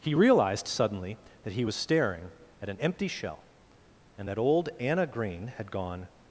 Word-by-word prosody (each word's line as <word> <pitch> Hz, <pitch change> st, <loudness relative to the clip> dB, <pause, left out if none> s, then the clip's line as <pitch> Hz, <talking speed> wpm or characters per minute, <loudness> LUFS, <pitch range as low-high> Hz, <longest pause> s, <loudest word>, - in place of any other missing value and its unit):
He 155 Hz, -2 st, -1 dB
realized 175 Hz, -, +6 dB
suddenly 100 Hz, 0 st, -1 dB, 0.3 s
that -, -, -7 dB
he 120 Hz, 0 st, -1 dB
was 110 Hz, -2 st, -2 dB
staring 95 Hz, -, +1 dB, 0.3 s
at 100 Hz, -, -7 dB
an 100 Hz, -, -9 dB
empty 185 Hz, +5 st, -1 dB
shell -, -, -7 dB, 0.7 s
and 100 Hz, 0 st, -9 dB
that 100 Hz, +2 st, -5 dB
old 150 Hz, +7 st, +3 dB
Anna 160 Hz, +9 st, +1 dB
Green 110 Hz, -, -6 dB
had 110 Hz, -6 st, -11 dB
gone.... 90 Hz, -1 st, -7 dB
110 Hz, 170 wpm, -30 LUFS, 100-155 Hz, 0.7 s, realized